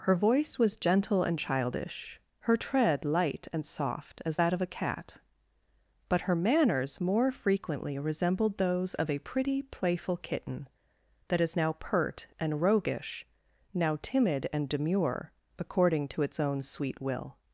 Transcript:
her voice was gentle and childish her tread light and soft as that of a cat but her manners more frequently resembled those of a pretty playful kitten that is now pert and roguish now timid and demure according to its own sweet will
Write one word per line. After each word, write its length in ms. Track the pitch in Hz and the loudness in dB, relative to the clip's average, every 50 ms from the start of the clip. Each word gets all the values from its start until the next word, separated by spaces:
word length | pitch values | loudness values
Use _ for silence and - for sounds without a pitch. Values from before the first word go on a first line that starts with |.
| - | 4
her 100 | - 190 | 2 2
voice 420 | 175 202 214 247 285 302 - - | 4 4 4 4 4 2 0 2
was 200 | - 240 208 - | 2 2 2 2
gentle 440 | - - 170 185 196 196 - 208 185 | 2 2 4 4 4 4 4 2 2
and 160 | - - 170 | 2 2 0
childish 800 | 151 - - 139 135 123 123 - - - - - - - - - - _ _ _ _ | -2 -2 0 0 0 0 0 -2 -4 -6 -6 -10 -12 -14 -14 -16 -18 _ _ _ _
her 180 | - - 226 | 2 2 2
tread 480 | 220 - - - 269 247 175 147 139 - | 2 2 0 2 4 4 4 4 2 0
light 460 | 147 151 170 180 147 - - - - | 0 2 2 2 0 -2 -4 -10 -4
and 140 | - 160 147 | -4 -4 -2
soft 560 | - - - 147 127 - - - - - - - | -2 -2 -2 -2 -2 -2 -6 -10 -14 -18 -6 -6
as 120 | 165 156 | -4 0
that 200 | - 170 170 180 | 2 2 2 2
of 80 | 175 | 0
a 60 | 208 | -2
cat 540 | - - - 180 139 - - - - - - _ _ _ _ _ _ _ _ _ _ _ _ _ _ _ _ _ _ | -6 -4 -4 -4 -4 -4 -4 -10 -16 -18 -18 _ _ _ _ _ _ _ _ _ _ _ _ _ _ _ _ _ _
but 140 | 180 175 - | 0 0 2
her 120 | - 175 | 0 0
manners 640 | 170 175 214 277 330 311 226 151 131 131 139 - - | 2 2 2 4 4 4 4 2 2 0 -2 -4 -4
more 320 | 175 180 196 220 254 269 | -2 0 2 2 2 0
frequently 640 | 254 - - 202 196 196 - - 151 - - 147 139 | -2 -2 0 0 0 0 0 -4 -6 -4 -4 -6 -6
resembled 600 | 139 143 156 156 - 175 175 190 185 214 214 202 | -4 -4 -4 -2 0 0 0 2 2 0 -2 0
those 380 | - 190 180 180 180 185 185 - | 0 0 2 2 0 -2 -4 -2
of 140 | - 165 147 | -4 -2 -2
a 140 | 143 143 _ | -2 -4 _
pretty 400 | - - 262 262 269 269 269 277 | -4 -2 -2 0 0 -2 -2 -4
playful 540 | _ - - - 175 175 175 - - 175 | _ -8 -2 0 0 0 0 -2 -4 -4
kitten 500 | - - - - - - 131 127 131 139 - _ _ _ _ _ _ _ _ _ _ _ _ | -4 -4 -6 -6 -6 -4 -6 -8 -8 -10 -14 _ _ _ _ _ _ _ _ _ _ _ _
that 100 | 180 165 | 0 0
is 160 | 170 165 - | 0 0 0
now 220 | 180 160 160 160 _ | 0 0 0 -2 _
pert 480 | - - - 180 151 - - - - _ _ - | -6 -2 0 0 0 0 -4 -10 -16 _ _ -4
and 200 | 160 156 156 147 | -4 -2 0 2
roguish 640 | 165 190 220 214 - - 131 131 - - - - - _ _ _ _ _ _ _ _ _ - | 2 4 2 2 2 -2 -4 -4 -8 -12 -12 -14 -16 _ _ _ _ _ _ _ _ _ -2
now 240 | 180 170 156 151 151 | 0 0 0 0 -2
timid 480 | - - - 269 247 190 147 135 - - | -4 -2 2 2 4 4 2 0 -2 -2
and 160 | - 151 147 | -2 -2 -2
demure 640 | 135 147 139 147 160 185 202 170 127 - - - - _ _ _ _ _ - | -2 -2 -2 0 0 2 2 2 0 -2 -4 -8 -12 _ _ _ _ _ -12
according 500 | 165 _ - 190 180 175 165 147 143 139 | -12 _ 2 4 4 4 4 2 -2 -2
to 140 | - - 147 | -2 -2 -2
its 180 | 139 - - | -2 0 -2
own 200 | 151 143 143 139 | -2 0 0 -2
sweet 400 | 135 - - - 147 135 - - | -4 -6 -4 -4 -4 -4 -4 -4
will 360 | 131 135 127 127 139 135 - _ _ _ | -4 -4 -4 -4 -6 -10 -16 _ _ _